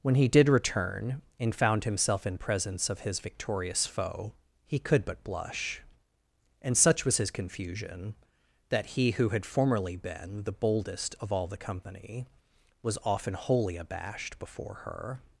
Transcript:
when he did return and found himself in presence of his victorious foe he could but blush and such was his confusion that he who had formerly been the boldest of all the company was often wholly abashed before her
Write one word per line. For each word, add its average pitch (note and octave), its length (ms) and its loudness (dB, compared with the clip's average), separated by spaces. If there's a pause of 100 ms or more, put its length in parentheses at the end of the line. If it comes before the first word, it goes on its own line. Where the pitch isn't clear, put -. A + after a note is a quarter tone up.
when C3 140 4
he C3+ 120 8
did C#3+ 220 10
return A2 720 2 (180)
and A#2 140 0
found A2 300 4
himself G2+ 420 0
in F#2 120 -2
presence F#2+ 520 -2
of G2 120 -6
his G2 180 -4
victorious - 680 -4
foe F2+ 480 -6 (320)
he C#3+ 140 -2
could C3+ 260 2
but - 180 -8
blush - 600 -6 (800)
and B2+ 160 0
such - 280 6
was B2 120 4
his G#2 120 0
confusion F#2 880 -8 (540)
that G#2+ 180 0
he B2+ 240 2
who A2+ 180 2
had G#2 160 -2
formerly G#2+ 500 0
been F2+ 480 -8
the G#2 80 -4
boldest G#2+ 680 -2
of G2+ 120 -6
all F#2 160 0
the F#2+ 100 -8
company G2 680 -10 (540)
was A2 220 -2
often G2+ 320 0
wholly G2+ 420 0
abashed F2 640 -8
before - 460 -12
her - 360 -8 (180)